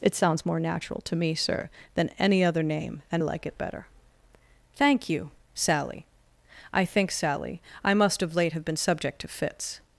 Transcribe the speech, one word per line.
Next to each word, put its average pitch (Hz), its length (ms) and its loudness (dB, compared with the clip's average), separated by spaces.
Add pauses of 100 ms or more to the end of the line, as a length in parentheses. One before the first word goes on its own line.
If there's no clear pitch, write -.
"It 196 140 2
sounds 170 300 2
more 170 140 0
natural 165 460 -4
to - 100 -4
me, 165 200 0
sir, - 340 -4 (260)
than 170 220 0
any 190 260 4
other 165 200 2
name, 151 480 -4
and 170 120 0
like 160 260 -2
it - 120 -8
better." - 300 -8 (880)
"Thank 285 320 4
you, 151 220 -2 (220)
Sally. - 520 -2 (680)
I 190 120 4
think, 190 260 0
Sally, 151 500 -4 (220)
I 196 100 4
must 202 280 4
of 165 140 -2
late 170 180 2
have 160 120 -6
been 156 120 -2
subject - 440 0
to - 60 -12
fits. - 520 -6 (200)